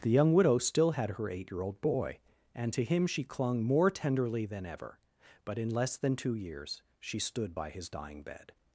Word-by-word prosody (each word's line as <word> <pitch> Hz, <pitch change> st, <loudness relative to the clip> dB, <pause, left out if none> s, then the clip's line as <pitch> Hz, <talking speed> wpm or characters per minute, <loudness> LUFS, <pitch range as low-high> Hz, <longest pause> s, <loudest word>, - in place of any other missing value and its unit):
The 115 Hz, -, 0 dB
young 145 Hz, +7 st, +7 dB
widow 165 Hz, -10 st, +8 dB
still 155 Hz, +6 st, +4 dB
had 125 Hz, -10 st, -2 dB
her 105 Hz, +1 st, -5 dB
eight 90 Hz, +1 st, -8 dB
year 90 Hz, -2 st, -5 dB
old 100 Hz, +1 st, -6 dB
boy, -, -, -1 dB, 0.3 s
and 120 Hz, -1 st, -3 dB
to 125 Hz, -, 0 dB
him 175 Hz, +7 st, +2 dB
she 155 Hz, -4 st, -2 dB
clung 125 Hz, -3 st, -2 dB
more 150 Hz, +11 st, +5 dB
tenderly 130 Hz, -, -1 dB
than 100 Hz, -2 st, -8 dB
ever, 85 Hz, -4 st, -11 dB, 0.4 s
but 105 Hz, +2 st, -6 dB
in 115 Hz, 0 st, -2 dB
less 120 Hz, +3 st, -1 dB
than 135 Hz, -2 st, +1 dB
two 125 Hz, -2 st, -2 dB
years 80 Hz, -8 st, -8 dB, 0.2 s
she -, -, -6 dB
stood 85 Hz, -, -3 dB
by 80 Hz, -2 st, -6 dB
his 85 Hz, 0 st, -10 dB
dying 75 Hz, -2 st, -11 dB
bed. -, -, -15 dB
115 Hz, 215 wpm, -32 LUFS, 95-135 Hz, 0.4 s, widow